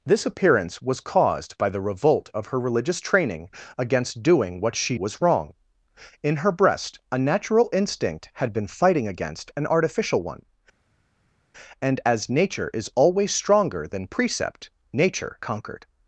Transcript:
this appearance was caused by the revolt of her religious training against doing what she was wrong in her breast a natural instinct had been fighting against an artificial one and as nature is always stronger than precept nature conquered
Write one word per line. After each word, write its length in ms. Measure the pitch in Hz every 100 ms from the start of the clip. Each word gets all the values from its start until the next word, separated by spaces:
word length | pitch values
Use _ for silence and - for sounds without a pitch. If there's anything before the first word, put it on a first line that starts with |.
this 220 | 139 220
appearance 560 | 247 - 185 117 85 -
was 180 | 123 131
caused 560 | - 190 127 73 - -
by 100 | 101
the 120 | 98
revolt 500 | 98 92 147 120 -
of 140 | 107 107
her 120 | 131
religious 400 | 123 117 127 175
training 520 | - 196 139 80 85 - - -
against 460 | 123 127 123 117
doing 360 | 110 170 92 90
what 160 | 110
she 220 | - -
was 260 | 123 202 -
wrong 360 | 175 131 78 - _ _ _ _ - _
in 140 | 147 156
her 160 | 196
breast 480 | 175 185 82 - - _
a 60 | 131
natural 520 | 135 190 - 220 240
instinct 560 | 190 202 - 107 78 -
had 200 | - 131
been 140 | 107 101
fighting 400 | - 180 165 107
against 420 | 90 82 80 - -
an 80 | 151
artificial 560 | 165 160 - 214 113
one 240 | 82 - _ _ _ _ _ _ _ _ _ _ _ - - -
and 200 | 135 131
as 260 | 120 117 -
nature 420 | 131 196 - 82
is 160 | - 104 -
always 360 | 156 185 202
stronger 540 | - - 208 185 - 76
than 220 | 98 95
precept 640 | - 247 - - - - _ _
nature 460 | 117 185 - - -
conquered 460 | - 107 - - - _